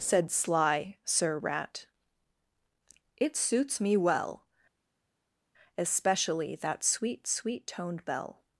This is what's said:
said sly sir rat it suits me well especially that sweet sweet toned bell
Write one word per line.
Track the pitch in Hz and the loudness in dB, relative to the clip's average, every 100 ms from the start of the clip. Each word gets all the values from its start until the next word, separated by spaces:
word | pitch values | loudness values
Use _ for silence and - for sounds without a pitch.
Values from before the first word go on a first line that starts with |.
said | - 190 170 | 4 2 4
sly | - - 165 156 151 185 - | -2 2 4 4 2 -4 -12
sir | - - 170 156 | -2 0 2 0
rat | 156 151 - - - _ _ _ _ _ _ _ _ _ _ - _ _ | -2 -4 -6 -12 -16 _ _ _ _ _ _ _ _ _ _ -20 _ _
it | 302 | -2
suits | - - 240 277 - | 0 0 2 0 0
me | 202 208 | 2 4
well | 175 151 - - _ _ _ _ _ _ _ _ _ _ _ _ _ - | 4 2 -2 -10 _ _ _ _ _ _ _ _ _ _ _ _ _ -6
especially | 175 - 190 190 - 165 151 156 | -2 0 2 2 0 -2 -4 -4
that | 156 151 | -4 -2
sweet | - - 233 - - | -2 0 -2 -4 -6
sweet | - 226 240 - | -4 -4 -6 -8
toned | - 175 170 | -8 -6 -6
bell | - 131 - - _ | -4 -6 -6 -14 _